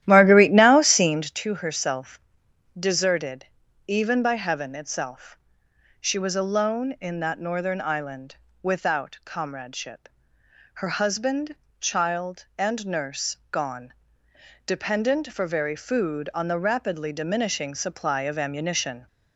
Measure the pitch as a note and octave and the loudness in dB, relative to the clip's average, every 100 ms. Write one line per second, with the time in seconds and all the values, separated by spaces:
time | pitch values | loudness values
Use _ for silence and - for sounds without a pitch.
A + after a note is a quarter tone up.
0 | - G3 F#3+ G3+ G3+ G#3 A3+ C#4 D4 - | 10 8 12 10 10 10 10 8 6 4
1 | E3+ D#3 D3+ - G#3+ F#3+ E3 D3 D3+ C3 | 2 0 -4 -8 -6 -6 -6 -4 -4 -4
2 | C3+ - _ _ _ _ _ F3+ F#3+ F3 | -8 -20 _ _ _ _ _ -6 -2 0
3 | F#3+ F3 D3 C3 - _ _ _ - G3+ | 0 0 -4 -10 -18 _ _ _ -4 -2
4 | G#3+ B3 A#3+ A#3 F3+ D#3 C#3 C#3 D3+ - | 0 0 0 -2 -2 -4 -6 -10 -8 -6
5 | C3+ - - - _ _ _ _ _ _ | -6 -10 -20 -20 _ _ _ _ _ _
6 | - G3+ F#3+ F#3 F#3+ G#3 G#3+ A#3 C4 - | -4 -2 -2 -2 0 0 0 -2 -6 -8
7 | F3+ E3+ D#3+ - E3+ F3 F#3 F#3 D3+ D3+ | -8 -4 -4 -4 -6 -4 -4 -4 -4 -4
8 | C#3+ C3+ C3+ - _ _ F#3 F#3 F3+ D#3 | -6 -12 -16 -20 _ _ -4 -2 0 -2
9 | C3+ - - F3 D3+ C3+ B2 C3 C3 A2+ | -4 -18 -12 -8 -8 -10 -12 -12 -12 -16
10 | - _ _ _ _ _ _ - F3+ - | -20 _ _ _ _ _ _ -8 -6 0
11 | G#3 G3 B3+ C#4 D4+ - _ _ - F#3+ | -2 0 -2 -2 -6 -14 _ _ -4 -2
12 | E3+ F3 F3+ F#3 - - G3+ A#3 G3+ E3+ | -2 -2 -6 -12 -18 -4 -2 -2 -4 -4
13 | C#3 C#3 - - _ E3 C#3+ B2 B2 - | -4 -8 -8 -10 _ -4 -4 -8 -14 -20
14 | _ _ _ _ - - - F#3 - G#3+ | _ _ _ _ -20 -18 -6 -6 -2 0
15 | A3+ C#4+ D4 - F3 D#3+ D3 D3+ - B3+ | 2 0 -2 -6 -4 -2 -2 -6 -4 -2
16 | F3 D3 D3 E3 E3+ F3 G3 B3 G#3 D#3+ | 0 -4 -6 -6 -4 -2 0 -2 -4 -6
17 | D3+ D3 D#3+ A3 G#3+ - C#3+ C#3+ F#3 - | -6 -6 -2 -2 -2 -4 -8 -8 -8 -6
18 | D#3+ C3+ C#3 D3+ C#3+ C#3+ E3 E3+ - B2 | -4 -2 -2 -4 -4 -4 -4 -4 -6 -10
19 | B2 _ _ | -18 _ _